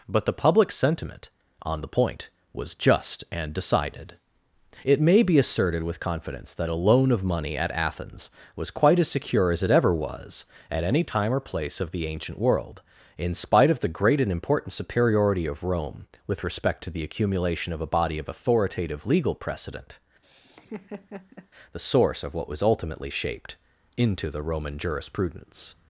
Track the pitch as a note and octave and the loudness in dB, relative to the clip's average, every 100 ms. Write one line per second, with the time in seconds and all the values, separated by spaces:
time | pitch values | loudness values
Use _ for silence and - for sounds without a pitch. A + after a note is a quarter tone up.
0 | - G#2 - - D3 F#3 G#3 - C3+ E3+ | 0 0 0 2 4 6 2 2 0 0
1 | D2+ - - _ _ _ - D#2 D2 - | -6 -12 -20 _ _ _ -6 -6 -2 0
2 | A2 - - _ _ - - - C3+ A2 | 0 -2 -16 _ _ -10 -10 0 2 2
3 | - - - E2+ D#2 D#2 - - D2 - | 0 -10 -8 -6 -6 -4 0 0 0 -8
4 | E2+ - _ _ _ _ _ - C3 C#3 | -16 -20 _ _ _ _ _ -8 0 4
5 | D3+ G3 G3 D#3 - - F#2 E2 E2 D#2+ | 6 6 6 4 4 2 2 0 -2 -4
6 | F2+ E2+ - C2 - - E2 E2 F#2 B2 | -4 -4 -6 -10 -10 -6 -4 2 6 6
7 | C3 A2+ F#2 E2 D2 C#2+ F2 E2 D#2+ - | 6 2 2 -2 -2 -2 -2 -2 -2 -4
8 | B1+ A1 - - - - D#2+ - C#3+ F3 | -12 -12 -14 -16 -16 -8 -8 2 4 6
9 | E3 C#3+ - A2+ F2+ E2+ F#2 C#3+ B2+ E2 | 2 -2 0 2 2 2 4 4 4 0
10 | C#2+ - - - - - - D#2+ E2+ C#3 | -2 -8 -8 -8 -10 -20 -6 -2 0 0
11 | F3 G#2+ G#2 C3 - E2+ D2 - F2+ F2+ | 0 0 0 -2 -2 -6 -4 -4 -4 -4
12 | D#2+ D#2 - - B2 F#2 A1 - _ _ | -4 -6 -8 -2 0 0 -2 -16 _ _
13 | - - F2 F2 - G#2+ D3 D3 F2+ E2 | -20 -6 -4 -2 4 6 6 4 -2 2
14 | G#2 C#3+ A2+ F2 - C#3+ - - F#2+ A#2+ | 2 4 2 0 0 -2 -2 -8 -2 2
15 | A#2+ G#2+ G#2 F#2+ D#2 D2 F2+ F2 D2 G#1+ | 4 4 4 2 -2 -4 -2 -2 -2 -8
16 | - - - E2 E2+ - G2 - - E2+ | -18 -16 -6 -4 -4 -2 -2 -2 -8 -6
17 | D#2 - G#2 F#2+ F2 E2+ - D#2+ D#2 E2+ | -8 -2 0 2 0 -2 -4 -6 0 0
18 | E2 D#2 D2+ - - A#2 G2 - E2 D2 | 0 -2 -8 -4 2 2 2 -2 -6 -6
19 | G2+ F3 A#2+ D#2+ - C#2 - C2 - - | 0 0 2 -4 -6 -6 -8 -12 -16 -20
20 | _ _ _ _ _ - _ G#3 - G3+ | _ _ _ _ _ -20 _ -16 -12 -16
21 | _ G3 - - _ - - - - C3 | _ -18 -18 -20 _ -20 -14 -6 0 2
22 | G2 - D2 E2 - D2+ G#2 A2 D#2+ - | 2 0 -6 -6 -6 0 2 2 -2 -8
23 | C#2 - D2 A#1 - - _ _ _ - | -8 -6 -6 -8 -14 -20 _ _ _ -2
24 | A#2+ F#2+ D#2+ D2 D2+ D#2 D2+ D2 F2+ D2 | 0 0 -4 -4 -4 -4 -4 -6 -4 -4
25 | - - F2+ - - - - - _ | -6 -4 -4 -4 -16 -16 -16 -18 _